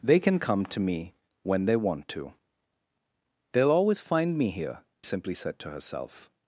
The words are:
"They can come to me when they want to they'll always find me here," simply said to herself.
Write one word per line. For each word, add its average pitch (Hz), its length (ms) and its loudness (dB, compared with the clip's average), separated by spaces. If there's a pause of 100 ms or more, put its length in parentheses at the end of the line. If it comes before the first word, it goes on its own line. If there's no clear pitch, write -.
"They 143 160 6
can 185 200 2
come 98 260 0
to - 140 -6
me 90 340 -2 (300)
when 95 220 0
they 113 100 4
want 92 340 -2
to 69 240 -10 (1160)
they'll 131 200 4
always 202 280 2
find 165 380 -2
me 127 120 2
here," 80 360 -8 (180)
simply 92 320 -6
said - 240 -8
to - 100 -12
herself. - 640 -12 (140)